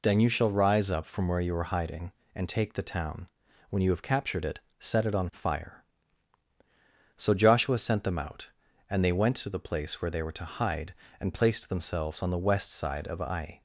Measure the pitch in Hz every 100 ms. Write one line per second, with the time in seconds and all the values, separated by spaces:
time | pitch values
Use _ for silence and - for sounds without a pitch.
0 | 107 101 117 - 113 101 98 107 98 82
1 | - - 90 90 87 85 85 90 85 80
2 | 87 _ _ - 90 - 104 - - 90
3 | 80 85 87 _ _ _ _ 101 92 87
4 | - 135 - 90 78 - _ _ - 113
5 | 110 101 90 - 87 73 - - _ _
6 | _ _ _ _ _ _ _ _ _ _
7 | _ - - 95 107 117 - 123 - 107
8 | - 85 71 - - _ _ _ _ 98
9 | 90 90 110 135 104 98 - 80 73 -
10 | 85 85 80 - 82 - 113 78 78 -
11 | - - 98 - 117 113 - 90 - 85
12 | 78 - 92 87 95 98 - - 73 73
13 | - 82 90 90 78 -